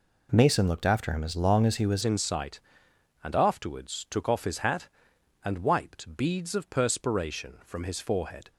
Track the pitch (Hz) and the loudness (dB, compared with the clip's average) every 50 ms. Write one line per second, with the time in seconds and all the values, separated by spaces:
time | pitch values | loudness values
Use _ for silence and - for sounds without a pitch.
0 | _ _ _ _ _ - - 110 127 147 - - 98 90 82 - - 90 107 113 | _ _ _ _ _ 4 6 8 8 8 6 4 4 2 2 2 2 2 2 2
1 | - - 78 80 78 78 82 85 87 95 104 107 113 113 101 - 110 101 101 95 | 0 -4 -4 -4 -4 -4 -2 0 4 4 6 6 4 2 2 2 0 0 0 0
2 | 95 95 107 101 - - 92 78 71 71 - - _ _ _ _ _ _ _ _ | 0 0 0 0 -2 -2 -4 -4 -6 -8 -12 -18 _ _ _ _ _ _ _ _
3 | _ _ _ _ - 80 76 - 160 208 - - - 85 69 65 69 - - - | _ _ _ _ -10 -2 0 2 2 2 0 -2 -8 -8 -8 -8 -12 -10 -12 -12
4 | - _ - 107 - - 117 - - 95 82 - - 117 151 180 - _ _ _ | -12 _ -4 -2 0 0 -2 0 -2 -6 -4 -2 -2 -2 -2 -2 -8 _ _ _
5 | _ _ _ _ _ _ _ _ - 101 98 87 92 135 175 143 - - - - | _ _ _ _ _ _ _ _ -6 -6 -4 -2 0 0 0 0 0 -6 -18 -18
6 | - 82 80 - 120 170 180 185 170 170 - 202 - _ - 135 123 120 - - | -16 -16 -6 -4 -2 -2 -2 -4 -6 -4 -6 -6 -6 _ -2 0 0 0 0 -2
7 | - 131 113 98 85 78 - - - - - - - - - 85 87 95 90 - | -2 -2 0 0 -2 -2 -6 -8 -12 -14 -18 -20 -18 -12 -10 -8 -6 -6 -8 -8
8 | - - 107 92 82 - - - - - _ | -4 -2 -2 -2 -2 -6 -10 -16 -18 -20 _